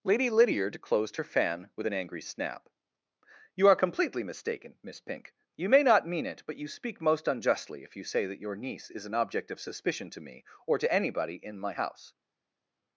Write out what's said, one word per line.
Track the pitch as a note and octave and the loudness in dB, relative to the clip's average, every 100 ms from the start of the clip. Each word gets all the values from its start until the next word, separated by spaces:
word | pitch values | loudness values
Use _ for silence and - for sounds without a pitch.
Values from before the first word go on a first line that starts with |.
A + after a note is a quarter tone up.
Lady | G3+ A3+ B3+ | 4 2 4
Lydiard | A3 A#3 A#2 G2 - | 6 6 4 0 -4
closed | - A2 G#2+ | 2 2 2
her | - | -4
fan | - C3+ F#2 E2+ F2+ | -2 2 2 0 -6
with | - | -4
an | G#2+ | -2
angry | G2 F2+ E2+ | -2 -4 -8
snap. | - - E2 - _ _ _ _ _ _ _ - - | -10 -6 -6 -6 _ _ _ _ _ _ _ -20 -16
"You | - G3 | 4 6
are | |
completely | F#3+ F#3 F#3 D#4+ B2+ | 6 4 2 -2 -2
mistaken, | F#2+ D#2+ - D#2 D#2+ - | -6 -6 -6 -6 -8 -16
Miss | F#2 D2+ | -16 -14
Pink. | - F#2 - _ _ | -12 -12 -12 _ _
You | - F#3 | -6 4
may | C4+ | 6
not | C#4 G3+ E3 | 6 4 4
mean | F3 G#2+ | -4 -4
it | E2 | -6
but | - B2+ | -10 -8
you | D3 | -10
speak | - A#3+ - | -8 -10 0
most | D#3+ D#3 - | 2 2 0
unjustly | B2+ A#2+ G#2 - D2 | 0 0 0 -4 -14
if | C#2 | -12
you | G2 | -12
say | F2+ B2 G2 | -4 -2 -2
that | G2 | -6
your | G#2 | -8
niece | G2+ C3 F#2+ - | -6 -8 -10 -12
is | A2 G2+ | -12 -4
an | |
object | A2+ A2 G#2 - | -2 0 -2 -4
of | F#2 | -10
suspicion | - - - - F2+ | -10 -4 -4 -4 -10
to | F#2+ | -12
me, | D2 B1+ - - - | -14 -18 -20 -16 -2
or | C#3+ | 0
to | - | 2
anybody | F#3 F3 F2 D#2+ F2 | 0 0 -2 -4 -6
in | G#2+ G2+ | -10 -8
my | G2+ | -6
house." | F#2+ G#2 - - _ _ _ _ _ _ _ _ | -4 -6 -8 -20 _ _ _ _ _ _ _ _